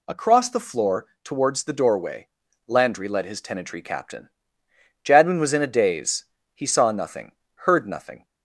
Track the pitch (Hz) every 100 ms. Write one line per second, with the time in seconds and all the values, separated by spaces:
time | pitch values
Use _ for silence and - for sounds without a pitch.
0 | - 175 - 240 247 - - 123 101 95
1 | - _ - 135 135 139 - 147 123 101
2 | 82 62 _ _ _ _ - 123 127 95
3 | 101 101 90 104 - 98 87 85 - 82
4 | - 58 - _ _ _ _ _ _ _
5 | - 143 165 180 147 147 143 120 101 80
6 | 62 - _ _ _ _ 143 - 117 104
7 | 85 - 55 _ _ _ - 175 104 78
8 | - - _ _